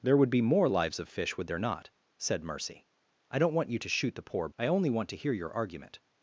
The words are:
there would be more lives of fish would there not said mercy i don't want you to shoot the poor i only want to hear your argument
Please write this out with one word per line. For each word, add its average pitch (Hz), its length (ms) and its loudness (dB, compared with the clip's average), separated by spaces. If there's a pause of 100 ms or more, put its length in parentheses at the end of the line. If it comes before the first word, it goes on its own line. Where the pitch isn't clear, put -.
there 135 140 6
would 135 140 6
be 123 100 4
more 156 260 4
lives 87 320 0
of 82 80 -6
fish - 300 -4
would 90 80 -4
there 85 140 -4
not 98 320 -4 (260)
said 87 260 -4
mercy - 440 -10 (420)
i 127 80 -4
don't 156 160 2
want 160 160 0
you 117 80 -2
to - 120 -6
shoot - 260 -2
the - 80 -10
poor 85 360 -4
i 120 80 -2
only 175 240 2
want 110 180 -2
to 98 80 -10
hear 143 160 -2
your 87 200 -4
argument 85 480 -8 (220)